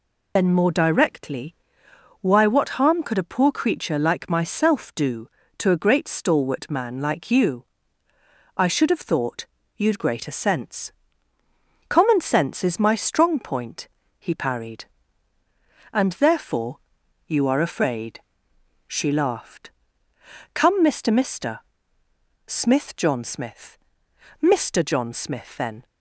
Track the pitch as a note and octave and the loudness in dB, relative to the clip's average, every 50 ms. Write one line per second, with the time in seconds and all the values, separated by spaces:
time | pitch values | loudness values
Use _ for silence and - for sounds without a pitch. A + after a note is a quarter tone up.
0 | _ _ _ _ _ _ _ F#3+ F#3 F3+ F3+ F3+ F3+ F3+ E3 F3+ E3 D#3+ D#3+ G#3+ | _ _ _ _ _ _ _ 0 2 4 2 4 2 2 2 2 2 2 4 2
1 | - - - - - - C#3+ B2 B2 E3 _ _ _ _ _ _ _ - - - | 0 0 -2 -12 -10 -8 -8 -8 -8 -10 _ _ _ _ _ _ _ -20 -20 -20
2 | _ _ _ _ - F#3 G3 G#3 A3 G#3+ A3 - - - - - C4 D4+ E4+ F4 | _ _ _ _ 0 4 4 6 4 4 4 2 0 0 -2 2 2 2 2 2
3 | - - A3 F#3+ F3 _ - - C4 C#4+ - - - A#3+ - - - - D#3+ D3 | -2 -2 -4 -4 -4 _ 0 2 2 2 2 0 -2 -2 -2 -2 -4 -4 -2 0
4 | D3+ D#3+ E3+ E3+ - - E3+ E3 E3+ - - - D4+ E4 D#4 - - - _ - | 2 0 0 -2 -2 -2 -2 -2 -2 -4 -4 0 2 2 2 2 -2 -12 _ -2
5 | D3 C3+ A#2+ A2+ A2+ - _ _ _ _ _ - - G3 F3+ D#3+ - G3+ A#3+ - | -2 -2 -2 -6 -10 -16 _ _ _ _ _ -2 0 0 0 2 4 2 2 2
6 | - - - - - F#3 E3 D3 C3+ C3 C3 - - - D3 C3+ B2 A#2+ B2 C3 | 0 -6 -14 -6 0 2 2 2 2 0 -4 -6 -6 -6 -6 -6 -4 -6 -6 -4
7 | C#3+ D3 D#3 F3 - - A3+ C4 B3+ E3 B2+ A#2+ _ _ _ _ _ _ _ _ | -4 -4 -4 -6 -2 0 2 2 2 2 -2 -6 _ _ _ _ _ _ _ _
8 | _ _ _ _ _ _ _ _ _ _ _ - F#3 F3 - - D#4 D4 F4+ - | _ _ _ _ _ _ _ _ _ _ _ 0 0 0 2 2 2 2 2 -2
9 | - - E3+ C3+ A#2+ A#2+ _ - - _ _ _ _ _ _ _ G#2 A2 G#2 - | 0 -2 -2 0 0 -4 _ -10 -20 _ _ _ _ _ _ _ -2 -2 -2 0
10 | - C#3 A#2 A2+ - - - - - G#3 F#3 C#3 A2+ _ - - - - _ _ | -2 -4 -4 -4 -8 -12 -12 -2 0 0 0 0 -4 _ -14 -16 -16 -16 _ _
11 | _ _ _ _ _ _ _ _ _ _ _ _ _ _ _ _ _ _ - D#4+ | _ _ _ _ _ _ _ _ _ _ _ _ _ _ _ _ _ _ 2 4
12 | G4 A#4 A4+ F#4 - - - G#3 D3 - F3+ - - F3+ E3+ - G#3 G#3+ A3 - | 4 6 4 2 2 2 0 0 0 0 -4 -4 -4 -4 0 2 2 2 2 0
13 | - - - - D#4+ F4+ E4+ B3+ - - C#3 B2+ A#2+ A2+ - - - _ _ _ | -4 -2 2 2 2 2 2 -4 -4 -4 -6 -6 -6 -8 -12 -16 -18 _ _ _
14 | _ _ _ _ _ - D#3+ - - C3+ B2+ A#2+ A2+ A2+ A2+ - - _ _ _ | _ _ _ _ _ -6 -4 -2 -2 -4 -4 -4 -8 -10 -14 -16 -18 _ _ _
15 | _ _ _ _ _ _ _ _ _ _ _ _ _ _ _ _ _ - - G#3+ | _ _ _ _ _ _ _ _ _ _ _ _ _ _ _ _ _ -4 0 0
16 | G3 F#3+ E3+ - C#4 D4+ E4+ D4 - - - A#2+ A2+ A#2+ E3 _ _ _ _ _ | 0 0 2 4 4 4 4 2 -2 -4 -4 -4 -4 -6 -10 _ _ _ _ _
17 | _ _ _ _ _ _ D#3+ C#3+ C#3 C3+ C3 C#3 E3 E3 - - D#3+ C3 A#2+ A2+ | _ _ _ _ _ _ 0 2 2 2 2 2 0 -2 0 -2 -2 -2 0 -4
18 | A2+ A2+ - - _ _ _ _ _ _ _ _ _ _ _ _ _ _ - - | -8 -10 -12 -16 _ _ _ _ _ _ _ _ _ _ _ _ _ _ -8 -4
19 | - D3 C#3+ D3+ D3 C3 A#2+ A#2 - - - - - - _ _ _ _ _ _ | -2 0 0 0 0 0 -2 -6 -10 -20 -20 -20 -20 -20 _ _ _ _ _ _
20 | _ _ _ _ _ - - - - _ _ - - F4 G4+ G4+ E4 D#4 - - | _ _ _ _ _ -20 -20 -20 -20 _ _ 2 2 2 4 4 4 2 2 0
21 | - A#3+ G#3+ A#3+ C4 - - - - A#2+ A2 - _ _ _ _ _ _ _ _ | -2 0 2 2 0 -2 -6 -8 -8 -8 -8 -8 _ _ _ _ _ _ _ _
22 | _ _ _ _ _ _ _ _ _ - - - - A#3 B3 D4 - - - - | _ _ _ _ _ _ _ _ _ -12 -10 -4 2 2 2 2 0 -6 -6 -2
23 | - D#3+ C#3 A#2+ A#2 - - - B2+ A2 - - - - _ _ _ _ _ _ | 0 0 0 0 -6 -10 -10 -10 -10 -10 -12 -18 -20 -20 _ _ _ _ _ _
24 | _ _ _ _ - - - _ - E4+ G4 - - - - F#3 D#3 - D#3+ C3 | _ _ _ _ -20 -20 -8 _ 4 4 4 4 2 -4 -2 -2 -2 0 0 -2
25 | A#2+ A#2 A#2 - - - C#3+ A2+ - - - - C3 A#2 G#2+ A2+ - _ _ _ | -2 -4 -8 -10 -8 -8 -8 -10 -10 -16 -8 -6 -6 -6 -6 -12 -20 _ _ _